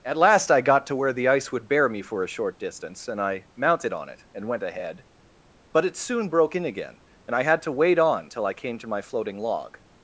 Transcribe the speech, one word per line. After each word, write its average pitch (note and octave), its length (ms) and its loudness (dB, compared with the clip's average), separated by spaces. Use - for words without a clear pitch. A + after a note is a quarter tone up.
"At C#3+ 140 -4
last F#3+ 320 6
I C#3+ 120 8
got C3+ 260 4
to C#3+ 80 -4
where C3+ 180 0
the B2 140 0
ice C3+ 240 2
would A2+ 160 -4
bear C#3+ 200 2
me G#2+ 140 -4
for F#2+ 220 -4
a F2+ 40 -2
short G2 300 -4
distance, F2 500 -10
and G#2 140 -6
I F#2+ 340 -4
mounted C#3 380 0
on D2 160 -10
it - 140 -20
and G#2 140 -10
went A2+ 160 -4
ahead. F2 420 -10
But D#3+ 120 2
it F3 100 -4
soon A#3+ 320 -4
broke D#3 280 2
in F3+ 100 -4
again, F2 340 -8
and A#2+ 80 -4
I B2+ 80 0
had D#3+ 200 2
to D#3 100 -6
wade D#3+ 260 4
on B2 320 2
till A2 180 -6
I G2 80 -2
came A#2 260 -8
to A#2 80 -14
my G#2 140 -4
floating G#2 380 -6
log. F#2+ 380 -6